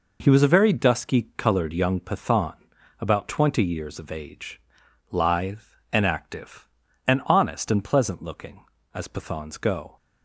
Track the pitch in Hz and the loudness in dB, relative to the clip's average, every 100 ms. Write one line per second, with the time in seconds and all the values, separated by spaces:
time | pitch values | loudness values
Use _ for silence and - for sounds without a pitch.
0 | _ _ 143 135 139 175 214 151 127 117 | _ _ 4 6 6 4 4 4 2 2
1 | - 127 - - 120 95 80 85 90 92 | 0 -2 -2 -2 0 0 0 0 0 0
2 | - 98 - 113 80 - _ _ _ _ | -4 -8 0 0 0 -10 _ _ _ _
3 | 107 104 - - 151 127 92 80 76 - | -2 -2 -2 0 0 2 -2 -2 -8 -12
4 | 76 80 73 - - - _ _ _ _ | -12 -10 -12 -16 -18 -18 _ _ _ _
5 | _ 87 85 85 95 110 _ _ _ 110 | _ 0 2 0 -2 -8 _ _ _ 0
6 | 98 78 _ - - - _ _ _ _ | 0 -2 _ -14 -14 -20 _ _ _ _
7 | - 131 - 190 117 76 - 101 - 143 | 0 0 2 2 2 -6 -2 -2 2 0
8 | 120 87 82 - - - _ _ _ 98 | 0 -6 -10 -12 -16 -18 _ _ _ -10
9 | - - - 80 76 - 110 87 - _ | -8 -10 -8 -8 -8 -4 -2 -2 -8 _
10 | _ _ | _ _